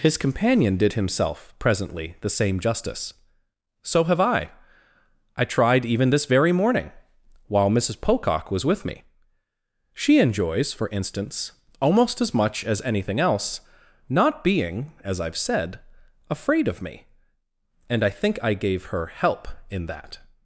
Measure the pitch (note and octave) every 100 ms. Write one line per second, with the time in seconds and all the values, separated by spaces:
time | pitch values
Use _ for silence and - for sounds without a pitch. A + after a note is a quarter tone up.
0 | D#3+ - C#3 - A3+ B3+ A2+ F#2 G#2 A2+
1 | F#2+ - E2 D#2 - - B2 G#2 F2+ E2+
2 | D#2+ - G#2 - G#2 F#2+ A2+ - - -
3 | - - _ _ _ _ _ _ - E3
4 | E3 E3+ G#3 A#3+ - - _ _ _ _
5 | _ _ _ - B2 - A#2 C3 A#2+ A#2
6 | C3 C#3+ - B2+ E3 F3+ G#3+ B3 D2+ -
7 | _ _ _ - _ G2+ G2 A2+ - A2
8 | - - - D#2 - F#2+ C3+ G#3 - -
9 | - _ _ _ _ _ _ _ _ -
10 | - D4+ C#3 G2+ E2+ F2 C#3+ - A2 G2+
11 | F#2 - G#2+ - - _ _ _ C#3 G#3
12 | A#3+ - A#3 A#2 G#2+ - - G#2 A2+ G#2+
13 | F#2 G#2 F3 G#2 - - _ - _ _
14 | - C#3+ C4+ - F3+ G3 F2 F#2 D3 -
15 | G2 F2+ E2 - - A3 F2 - - -
16 | - _ _ D3+ - D#4+ G#3+ E2+ E2+ A1+
17 | _ _ _ _ _ _ _ _ - A#2+
18 | G#2 - G#3 G#3+ A2+ G2+ G2+ F#2 - F#2
19 | E2 - F3+ - - - - F#2+ D#2+ D#2
20 | C2+ - - _